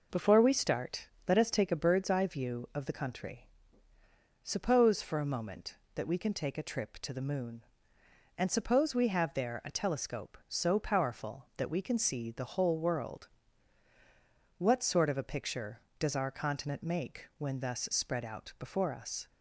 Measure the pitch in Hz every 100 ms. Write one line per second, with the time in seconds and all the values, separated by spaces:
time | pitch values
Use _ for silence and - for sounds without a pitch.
0 | _ 175 - 214 240 269 - 120 127 -
1 | - _ - 185 226 - 190 156 170 185
2 | 190 185 190 151 123 120 120 147 135 -
3 | 131 - - - - _ _ _ _ _
4 | _ _ _ _ - 196 - 247 233 202
5 | - 156 143 127 107 90 - - _ -
6 | 131 180 214 196 143 - - - 107 -
7 | - 127 135 143 120 117 _ _ _ _
8 | _ _ _ - 185 - - 247 311 247
9 | 240 185 165 - 120 120 - - 196 151
10 | - 117 92 - _ - 170 202 - 202
11 | 135 - 107 123 - - 127 180 190 240
12 | - 127 117 117 123 - 185 160 165 160
13 | - - - _ _ _ _ _ _ _
14 | - _ _ _ _ _ 180 254 - 180
15 | 151 135 127 143 - 127 107 113 _ _
16 | 151 139 135 - 147 143 147 143 165 175
17 | 127 - - _ 143 135 127 120 - -
18 | - 127 117 107 - - 127 190 180 127
19 | - - - _